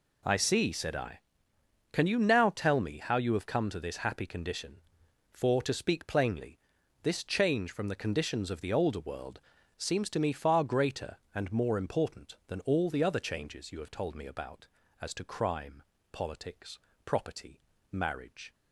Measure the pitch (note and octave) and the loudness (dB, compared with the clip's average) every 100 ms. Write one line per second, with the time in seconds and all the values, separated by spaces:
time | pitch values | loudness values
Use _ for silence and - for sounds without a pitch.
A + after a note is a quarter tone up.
0 | _ _ - G2 - A3 D3 E2 D#2+ D2 | _ _ 0 2 4 4 2 -2 -4 -4
1 | B1 A#1 _ _ _ _ _ _ _ - | -8 -12 _ _ _ _ _ _ _ 2
2 | E3+ A#3+ G#3+ A#3 A3 - D#3+ C#3+ E2+ D2 | 2 4 6 8 6 4 4 4 2 -6
3 | - B2 A#2+ A2 - A#2+ G#2+ F#2 E2+ - | 0 2 4 2 2 0 0 -2 -6 -4
4 | A2 - F#2+ F2 E2+ E2 E2 - _ _ | -4 -4 -8 -4 -4 -6 -8 -18 _ _
5 | _ _ _ - B2+ B2 - B2 - E3 | _ _ _ 0 4 4 2 -2 0 -2
6 | - D3+ B2+ D#2+ B1+ - _ _ _ _ | 2 2 2 0 -8 -16 _ _ _ _
7 | D3+ F3+ - - G3 B2+ F2+ - G2+ G2 | -4 -2 -2 2 2 2 -2 -4 -4 -2
8 | A2 G#2+ D#3 A#2+ F#2 F2 F2+ A#2+ E3+ G2 | 0 0 0 -2 -2 -4 0 2 2 0
9 | D2+ C2 C2 - _ _ _ _ - F#3 | -6 -8 -10 -14 _ _ _ _ -2 -2
10 | G#3 E3 D3+ C#3 D#3+ E3 C3+ B2+ C#3 - | 0 0 0 2 4 4 4 2 2 -2
11 | - - _ G2+ G2 A2 A#2+ G#2 F#2+ D#3+ | -12 -14 _ -6 0 0 2 2 0 0
12 | D#3 - C2+ - - F#2 - D3+ F3 D3 | 0 -4 -20 -20 -8 -6 0 2 2 2
13 | E3 C#3+ - E2 D2 C2 - D#2+ D2+ - | 2 0 -4 -6 -6 -12 -12 -10 -10 -6
14 | F2+ D2 C2+ D2 C#2+ - - _ _ _ | -6 -6 -10 -8 -10 -14 -20 _ _ _
15 | E2+ - F#2 - G#2 E2 C#2+ C#2 _ _ | -10 -8 -10 -2 0 0 -8 -16 _ _
16 | _ - E2+ D2 F2+ - - - _ _ | _ -8 -6 -6 -12 -14 -18 -18 _ _
17 | - - - - - - _ _ _ F#2+ | -2 -2 -2 -14 -16 -20 _ _ _ -2
18 | E2 C2 B1 - - _ _ | -2 -4 -12 -16 -18 _ _